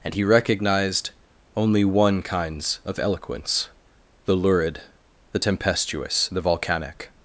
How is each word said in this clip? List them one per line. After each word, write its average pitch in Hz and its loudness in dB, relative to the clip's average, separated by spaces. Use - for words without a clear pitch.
And - -8
he 98 0
recognized 98 2
only 107 4
one 98 4
kinds 80 -6
of - -6
eloquence - -4
the 95 4
lurid, 90 2
the 98 -2
tempestuous, - -2
the 92 -4
volcanic. 82 -2